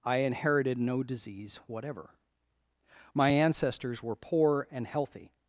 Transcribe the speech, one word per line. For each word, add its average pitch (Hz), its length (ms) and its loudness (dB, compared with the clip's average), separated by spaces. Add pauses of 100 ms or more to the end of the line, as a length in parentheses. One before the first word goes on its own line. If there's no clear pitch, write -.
I 123 140 0
inherited 135 600 0
no 127 260 -2
disease 104 640 -10
whatever. 113 480 -10 (960)
My 139 160 6
ancestors 143 720 2
were 117 140 -6
poor 151 540 2
and 123 160 -6
healthy. 139 460 -6 (160)